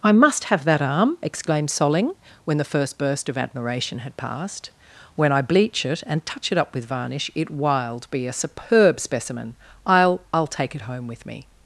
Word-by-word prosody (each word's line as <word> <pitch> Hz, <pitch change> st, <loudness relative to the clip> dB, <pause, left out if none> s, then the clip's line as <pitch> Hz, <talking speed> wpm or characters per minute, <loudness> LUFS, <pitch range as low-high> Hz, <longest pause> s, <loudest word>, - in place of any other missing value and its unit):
"I 215 Hz, -1 st, +7 dB
must 275 Hz, +6 st, +7 dB
have 205 Hz, -, +1 dB
that 155 Hz, -2 st, +4 dB
arm," 205 Hz, -, +2 dB
exclaimed 150 Hz, -2 st, -2 dB
Solling, 160 Hz, -, +2 dB, 0.3 s
when 155 Hz, -2 st, 0 dB
the 145 Hz, -, 0 dB
first 140 Hz, -2 st, -2 dB
burst 140 Hz, 0 st, -2 dB
of 140 Hz, -, -5 dB
admiration 120 Hz, -1 st, -4 dB
had 135 Hz, +2 st, -13 dB
passed. 175 Hz, +11 st, -8 dB, 0.4 s
"When 150 Hz, -2 st, +3 dB
I 140 Hz, 0 st, +3 dB
bleach 190 Hz, -, +3 dB
it 155 Hz, +6 st, -3 dB
and 155 Hz, +1 st, -3 dB
touch 280 Hz, -, -4 dB
it 195 Hz, -, +1 dB
up -, -, +1 dB
with 125 Hz, -3 st, -7 dB
varnish, 130 Hz, +3 st, -4 dB
it 160 Hz, +1 st, -3 dB
wild 130 Hz, -5 st, -2 dB
be 130 Hz, -3 st, -4 dB
a 125 Hz, -, -6 dB
superb 185 Hz, -, +4 dB
specimen. 120 Hz, -1 st, -6 dB, 0.3 s
I'll 180 Hz, -1 st, +5 dB
I'll 160 Hz, -1 st, +2 dB
take 135 Hz, -3 st, -4 dB
it 145 Hz, -5 st, -10 dB
home 125 Hz, -1 st, -8 dB
with 115 Hz, -1 st, -13 dB
me." -, -, -13 dB
145 Hz, 195 wpm, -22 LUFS, 130-175 Hz, 0.4 s, I